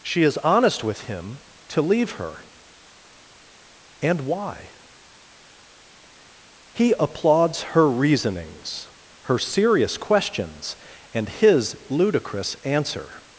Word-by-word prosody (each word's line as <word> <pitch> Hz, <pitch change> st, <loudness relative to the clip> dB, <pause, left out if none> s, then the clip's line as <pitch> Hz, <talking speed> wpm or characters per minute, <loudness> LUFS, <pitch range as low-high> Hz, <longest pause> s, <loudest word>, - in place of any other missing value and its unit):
She 170 Hz, -, +1 dB
is 150 Hz, -3 st, +3 dB
honest 225 Hz, -, +3 dB
with 110 Hz, -1 st, -5 dB
him 105 Hz, +1 st, -10 dB, 0.3 s
to 155 Hz, -, 0 dB
leave 210 Hz, +9 st, +1 dB
her: -, -, -11 dB, 1.6 s
and 175 Hz, -4 st, +1 dB
why. 175 Hz, +9 st, -6 dB, 2.0 s
He 235 Hz, 0 st, +3 dB
applauds 160 Hz, +2 st, +2 dB
her 160 Hz, -2 st, +4 dB
reasonings. 120 Hz, -, -1 dB, 0.3 s
Her -, -, 0 dB
serious 220 Hz, +3 st, +2 dB
questions, 200 Hz, -, -2 dB, 0.4 s
and 110 Hz, -2 st, -3 dB
his 125 Hz, -, +4 dB
ludicrous 140 Hz, -, -1 dB
answer. 145 Hz, +1 st, -3 dB
150 Hz, 95 wpm, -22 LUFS, -, 2.0 s, her